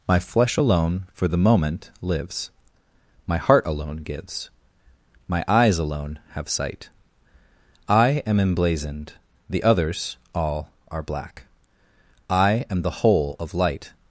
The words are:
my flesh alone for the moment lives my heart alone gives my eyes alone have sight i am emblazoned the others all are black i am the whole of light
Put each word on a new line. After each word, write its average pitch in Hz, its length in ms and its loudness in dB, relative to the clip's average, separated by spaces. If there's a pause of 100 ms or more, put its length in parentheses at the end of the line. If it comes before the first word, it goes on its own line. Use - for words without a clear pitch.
my 90 120 4
flesh - 380 0
alone 92 560 2
for - 140 -2
the 82 100 0
moment 87 540 2 (100)
lives 85 500 -6 (760)
my 85 100 0
heart 131 280 4
alone 76 320 -4
gives - 520 -12 (760)
my 87 200 -2
eyes 107 300 4
alone 76 420 -6 (140)
have 76 160 -8
sight - 400 -8 (1000)
i 120 380 2
am 107 140 2
emblazoned 82 760 -2 (360)
the 92 140 -4
others 87 540 0 (180)
all 76 380 -4 (160)
are 80 140 -8
black 73 420 -10 (840)
i 101 400 2
am 92 120 0
the 80 200 -4
whole 78 380 2
of 82 140 -8
light 87 400 -2 (160)